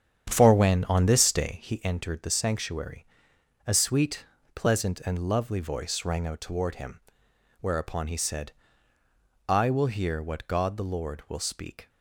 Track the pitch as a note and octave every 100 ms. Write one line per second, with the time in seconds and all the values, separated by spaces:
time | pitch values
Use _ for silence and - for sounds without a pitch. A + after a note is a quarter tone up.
0 | _ _ - - A#2+ G#2 G2 F#2 - F#2
1 | F#2 B2 - - D2+ - - A2 F#2 F2
2 | - D#2+ F2 - A2+ A2 - D#2+ C#2+ -
3 | _ _ _ _ _ _ - A2 - C3+
4 | D3 - - _ _ - A#2 A2 G2 F2+
5 | - F2 F2+ A2+ A#2 G#2 D#2+ C2+ - -
6 | F2 E2+ E2 D#2 - F2 F2+ - C2 -
7 | _ _ _ _ _ _ F#2+ E2 - E2+
8 | D#2+ E2+ - D2+ D2 _ _ _ _ _
9 | _ _ _ _ - F#2+ A#2+ C3 C#3 G#2
10 | F2+ D#2 D#2+ D#2+ - F2+ F#2 G#2 F#2+ F2+
11 | D#2 D2+ - - - - - - - _